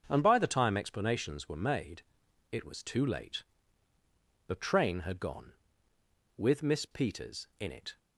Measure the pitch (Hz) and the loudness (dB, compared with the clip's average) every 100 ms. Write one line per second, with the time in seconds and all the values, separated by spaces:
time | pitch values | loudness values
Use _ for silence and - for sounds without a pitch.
0 | - 147 180 240 185 135 117 101 - - | 2 4 6 6 4 4 4 2 -2 -2
1 | 107 117 - 73 - 78 113 127 76 82 | 0 0 -2 -8 -8 -4 0 -2 -4 -14
2 | _ _ _ _ _ 113 - - - 120 | _ _ _ _ _ -8 -8 -12 -4 0
3 | 139 76 53 - - _ _ _ _ _ | 0 -2 -6 -12 -12 _ _ _ _ _
4 | _ _ _ _ - 95 - 196 123 87 | _ _ _ _ -8 -6 2 4 4 0
5 | 87 92 82 67 62 _ _ _ _ _ | -4 -4 -6 -6 -14 _ _ _ _ _
6 | _ _ _ - 110 143 147 151 - - | _ _ _ -2 0 2 2 0 -2 -2
7 | 123 - 60 - - _ 98 64 - - | -2 -2 -10 -12 -14 _ -8 -6 -14 -18
8 | _ | _